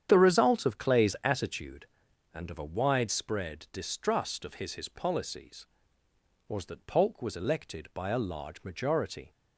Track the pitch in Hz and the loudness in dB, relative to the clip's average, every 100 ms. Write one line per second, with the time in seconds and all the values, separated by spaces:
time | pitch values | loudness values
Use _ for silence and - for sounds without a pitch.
0 | - 190 185 175 247 240 127 - - 123 | 8 8 8 8 4 4 0 -2 4 6
1 | 104 - 131 135 98 - 71 69 - _ | 6 2 0 0 -2 -6 -12 -16 -20 _
2 | _ _ _ 80 87 85 76 85 139 131 | _ _ _ -12 -10 -8 -6 0 2 2
3 | 113 - - 107 85 76 - 95 85 - | 0 -4 -4 -4 -4 -10 -12 -12 -10 -4
4 | - 220 - - - - 95 - - - | -2 -2 -4 -10 -12 -10 -10 -8 -12 -6
5 | 180 160 - 71 73 - - _ _ _ | -4 -4 -6 -12 -16 -20 -20 _ _ _
6 | _ _ _ _ _ 107 - 87 - 156 | _ _ _ _ _ -8 -8 -14 -2 2
7 | 208 - 113 90 101 156 - 82 76 - | 2 0 -8 -4 -4 -4 -6 -14 -10 -8
8 | 95 123 98 78 71 - 98 85 131 156 | -4 -2 -2 -6 -10 -12 -14 -6 -2 -2
9 | 104 - 67 _ _ | -2 -10 -16 _ _